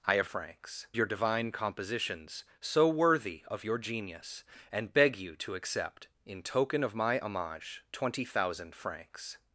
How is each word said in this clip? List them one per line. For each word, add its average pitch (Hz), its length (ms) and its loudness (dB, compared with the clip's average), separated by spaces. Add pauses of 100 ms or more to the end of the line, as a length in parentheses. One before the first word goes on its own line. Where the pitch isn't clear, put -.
I 98 100 6
have 98 140 4
francs - 720 -10
your 113 100 6
divine 110 460 0
compositions, 101 920 -4 (160)
so 156 280 4
worthy 156 600 4
of 104 160 -6
your 110 140 0
genius, 104 640 -8 (260)
and 104 220 -4
beg 143 240 6
you 92 200 -8
to - 180 -8
accept, - 540 -4 (180)
in 95 160 -10
token 139 420 2
of 107 100 -2
my 113 260 2
homage, 87 720 -6
twenty 127 320 -2
thousand 87 520 -2
francs...." - 600 -10 (160)